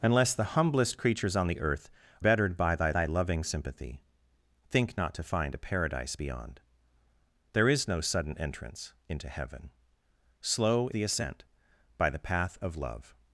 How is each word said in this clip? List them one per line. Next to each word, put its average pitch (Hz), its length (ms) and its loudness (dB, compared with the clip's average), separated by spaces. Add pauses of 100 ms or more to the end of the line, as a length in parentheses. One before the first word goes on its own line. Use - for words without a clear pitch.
Unless 123 320 4
the - 220 -2
humblest 147 420 2
creatures 107 380 0
on 92 120 4
the 87 120 0
earth 71 300 -2 (300)
Bettered 104 380 4
by 85 180 4
thy 80 160 2
thy 85 160 2
loving 82 400 0
sympathy 69 600 -8 (680)
Think 123 280 2
not 87 180 -2
to 82 80 -8
find 78 300 -2
a - 60 -10
Paradise 80 560 -4
beyond. 62 480 -8 (920)
There 113 160 4
is 139 200 2
no 87 100 0
sudden 82 380 -2
entrance - 560 -8 (160)
into 71 180 -6
Heaven. 69 440 -10 (680)
Slow 120 520 2
the 107 100 0
ascent - 400 -4 (540)
by 80 120 4
the 73 100 -2
path 90 420 -2
of 85 160 -4
Love. 58 380 -8 (180)